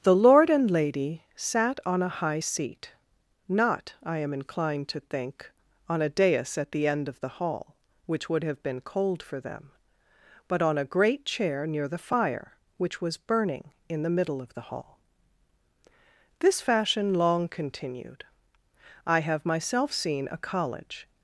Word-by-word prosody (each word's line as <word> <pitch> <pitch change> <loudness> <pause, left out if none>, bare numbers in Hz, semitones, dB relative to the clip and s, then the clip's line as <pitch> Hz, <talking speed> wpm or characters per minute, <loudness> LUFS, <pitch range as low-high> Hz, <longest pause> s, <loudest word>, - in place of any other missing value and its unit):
The 185 -2 +8
lord 265 - +10
and 275 -9 +5
lady 150 -1 -1
sat 235 +3 +1
on 180 0 +1
a 180 - 0
high 155 -3 -2
seat; 160 - -4 0.6
not, 225 +4 +1
I 165 -1 -4
am 145 -1 -3
inclined 145 +1 -4
to 150 - -4
think, 140 -1 -8 0.4
on 165 -1 0
a 155 - +2
dais 180 +2 +2
at 145 0 -4
the 150 -1 +1
end 145 0 -1
of 125 - -14
the 130 - -8
hall, 155 -3 -5 0.3
which 160 -1 -4
would 160 -1 +1
have 150 -5 -5
been 130 -2 -4
cold 195 +2 -2
for 135 -2 -9
them, 140 +1 -12 0.8
but 180 -1 0
on 155 -2 +3
a 140 - 0
great 220 - +2
chair 150 - -1
near 150 -2 -2
the 175 +4 -5
fire, 230 +3 -1 0.2
which 180 -1 -3
was 165 -2 -3
burning 220 -9 -1 0.2
in 160 -2 -3
the 170 +2 0
middle 155 -7 0
of 125 - -14
the - - -13
hall. - - -12 1.4
This 370 +2 +5
fashion 215 -4 +2
long 170 -1 +3
continued. 135 -6 -9 0.8
I 165 0 +4
have 155 -2 -2
myself 245 - 0
seen 140 -6 -2
a - - -7
college - - -6
165 Hz, 165 wpm, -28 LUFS, 145-190 Hz, 1.4 s, lord